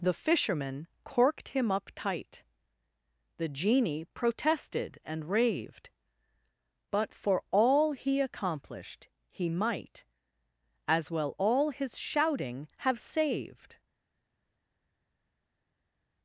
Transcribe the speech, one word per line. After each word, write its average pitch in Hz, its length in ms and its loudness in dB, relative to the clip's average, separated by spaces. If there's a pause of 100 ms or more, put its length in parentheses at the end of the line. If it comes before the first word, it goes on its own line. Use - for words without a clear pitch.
The 175 120 2
fisherman 151 720 -2 (160)
corked - 460 2
him 240 220 0
up - 220 -2
tight: - 520 -6 (920)
The 165 140 -2
genie 160 560 2
protested - 960 -2
and 156 220 -6
raved, 190 640 -2 (1000)
But 208 240 -2
for - 380 0
all 269 400 4
he 269 300 0
accomplished, 160 880 -6 (200)
he 175 200 -2
might 180 560 -4 (840)
As 160 240 2
well 156 260 -2
all 262 340 2
his - 260 -6
shouting 170 680 -2 (100)
have 254 220 0
saved. - 800 -4 (2500)